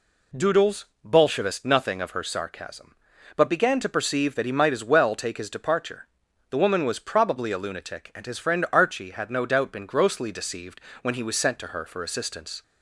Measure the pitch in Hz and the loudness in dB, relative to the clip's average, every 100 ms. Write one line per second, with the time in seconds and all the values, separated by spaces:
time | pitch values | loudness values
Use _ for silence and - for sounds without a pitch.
0 | _ _ _ 135 190 196 202 196 - _ | _ _ _ 0 4 6 4 0 -14 _
1 | 104 160 151 - 110 - 123 135 120 92 | 4 6 6 4 -2 -2 2 2 2 -4
2 | 90 92 85 95 82 - - - - _ | -4 -4 -4 -6 -6 -10 -16 -16 -20 _
3 | _ _ - - 151 165 240 269 - 160 | _ _ -12 0 2 4 2 2 -2 -2
4 | - 143 143 127 117 135 151 123 110 156 | -2 0 0 -2 -2 2 2 0 2 4
5 | 120 107 117 113 104 113 - 160 - - | 4 0 -6 -6 -10 -6 -2 -2 -4 -18
6 | - _ _ _ _ 131 202 196 135 107 | -20 _ _ _ _ 2 2 4 0 -2
7 | - 214 220 127 117 95 101 92 - 87 | 0 2 2 0 -2 -2 -4 -8 -10 -14
8 | - - 98 117 160 175 165 156 180 - | -14 -14 -12 -6 -2 -2 2 4 4 -2
9 | 92 101 107 127 123 131 131 107 98 135 | -10 -8 -4 -4 0 0 0 -8 -4 2
10 | 190 - 120 87 - 90 90 - - - | 2 0 -6 -6 -8 -10 -12 -18 -20 -6
11 | 120 123 110 - 143 120 104 87 80 90 | -6 -4 -4 0 0 -2 -10 -10 -10 -10
12 | 85 - - 85 78 - _ _ | -8 -6 -8 -10 -12 -14 _ _